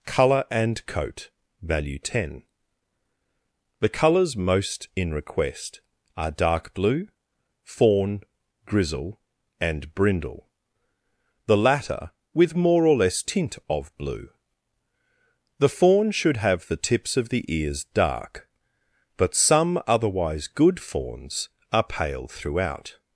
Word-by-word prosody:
Color 135 +1 +4
and 115 -1 -1
coat - - -7 0.3
(value 75 -4 -4
ten). - - -4 1.4
The 110 - +3
colors 160 +1 +3
most 95 0 -1
in 90 -4 -3
request 75 - -5 0.4
are 80 0 -4
dark 80 +2 -1
blue, 130 - 0 0.6
fawn, 100 -2 +2 0.4
grizzle, 95 -7 -2 0.4
and 75 -3 -4
brindle, 95 -5 -1 1.0
the 105 - +5
latter 130 +6 +1 0.2
with 170 0 +4
more 170 -1 +4
or 150 -2 +6
less 90 -4 +2
tint 200 -3 -3
of - - -4
blue. - - -9 1.3
The 140 0 +5
fawn 195 +4 +5
should 165 - +1
have 95 -5 0
the 80 - -3
tips 120 - -1
of 125 -4 0
the 125 -2 -2
ears 75 -2 -3
dark, - - -2 0.7
but - - +1
some 165 +2 +5
otherwise 95 -9 0
good 175 +4 +4
fawns 60 -2 -7 0.2
are - - +4
pale - - -6
throughout. - - -5
105 Hz, 115 wpm, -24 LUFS, -, 1.4 s, or